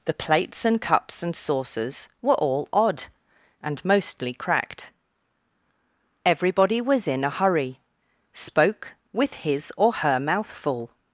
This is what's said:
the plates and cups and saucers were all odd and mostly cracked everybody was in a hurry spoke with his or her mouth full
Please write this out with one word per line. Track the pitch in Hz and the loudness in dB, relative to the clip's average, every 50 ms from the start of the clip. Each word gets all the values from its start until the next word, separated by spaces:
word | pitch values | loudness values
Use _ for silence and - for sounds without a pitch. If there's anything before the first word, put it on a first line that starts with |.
| _ | _
the | - 156 | -4 -6
plates | - - - 156 165 - - - - - | -6 0 2 2 2 2 -2 -8 -2 0
and | 226 226 220 | 0 0 0
cups | - - 165 - - - - - | 2 2 2 2 2 -4 -10 -6
and | 175 170 170 | -6 -6 -4
saucers | - - - 143 131 131 - - 113 113 127 147 - - - _ _ | -4 -2 0 0 0 -2 -4 -4 -4 -4 -4 -6 -10 -12 -14 _ _
were | - 254 269 | 2 2 2
all | - - 139 131 135 - _ | 2 2 0 0 -2 -4 _
odd | - 202 226 220 170 135 - - _ _ _ _ _ _ _ _ _ _ | 2 2 2 2 0 -2 -10 -14 _ _ _ _ _ _ _ _ _ _
and | - 151 147 135 - | -6 -6 -6 -4 2
mostly | 185 196 202 190 - - _ 131 123 | 2 2 2 2 -2 -8 _ -6 -8
cracked | 127 _ - - 165 131 - _ - - - - _ _ _ _ _ _ _ _ _ _ _ _ _ _ _ _ _ _ _ _ _ _ _ _ _ _ _ | -6 _ -2 0 0 0 -2 _ -12 -16 -16 -18 _ _ _ _ _ _ _ _ _ _ _ _ _ _ _ _ _ _ _ _ _ _ _ _ _ _ _
everybody | 180 170 - 180 185 180 196 190 190 226 233 | 0 2 2 0 0 4 4 4 4 2 0
was | 240 254 277 254 - | 2 2 0 2 2
in | 160 131 131 135 | -2 -2 0 -2
a | 143 | -2
hurry | - 127 190 196 180 156 135 127 127 _ _ _ _ _ _ _ _ _ _ _ | 0 2 2 2 2 2 0 -2 -8 _ _ _ _ _ _ _ _ _ _ _
spoke | _ - - - _ 160 151 - 214 _ - - - _ _ _ | _ -8 -8 0 _ 4 4 4 2 _ -16 -20 -20 _ _ _
with | - 202 285 277 - | -2 0 0 0 -2
his | - - 156 139 143 151 - - | -6 -2 -2 -2 -2 -4 -8 0
or | - 196 233 | 2 2 2
her | 214 - - 147 131 127 | 2 0 0 0 0 0
mouth | 139 151 170 208 214 - | 0 -2 -2 -2 -4 -8
full | - - - 151 131 120 117 - _ _ _ _ | -14 -6 -4 -2 -2 -2 -6 -10 _ _ _ _